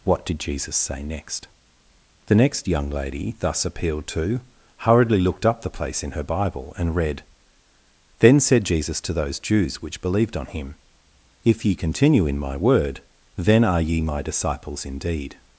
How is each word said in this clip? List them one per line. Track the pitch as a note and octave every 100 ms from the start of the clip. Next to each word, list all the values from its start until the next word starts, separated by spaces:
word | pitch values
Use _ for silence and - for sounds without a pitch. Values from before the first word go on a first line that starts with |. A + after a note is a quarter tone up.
"What | - E2+
did | - D#2
Jesus | - C#2+ -
say | - - C#2
next?" | D2 D#2 - - - _ _ _ _ _ _ _
The | -
next | G#2 C#3 - -
young | D#2 C#2+
lady | C#2+ C#2 C#2 G#2 A2
thus | E2+ -
appealed | E2+ - E2+ D2+ -
to, | E2 E2 B2 - _ _ _
hurriedly | A#2 A#2 A#2 G#2
looked | F#2 -
up | A2 A#2
the | -
place | - C#2 C#2+
in | C#2+
her | D#2
Bible | C#2+ E2 G2+ C#2 C#2 D#2
and | E2+
read: | E2 D#2+ C#2+ - _ _ _ _ _ _ _ _ _
"'Then | A#2 C#3+
said | - B2
Jesus | G2+ E2+ D#2 D#2+
to | -
those | E2 C#2+ C#2+
Jews | - G#2+ D#2 C#2
which | D#2 -
believed | F2+ G2 A2+ E2
on | B1+
him, | D#2+ C#2 D2 _ _ _ _ _ _
if | A#2 A2
ye | G#2+
continue | F2+ E2 D#2 C#3+ C#3
in | D#2 C#2+
my | C#2 C#2
word, | G#2 B2+ C#2+ C2+ _ _ _ -
then | F2+ A2
are | A2+ F2
ye | E2 E2
my | D#2+ D2
disciples | C#2+ - E2 C#2 - D2 C#2+
indeed.'" | C2+ F2+ D#2+ C#2 - _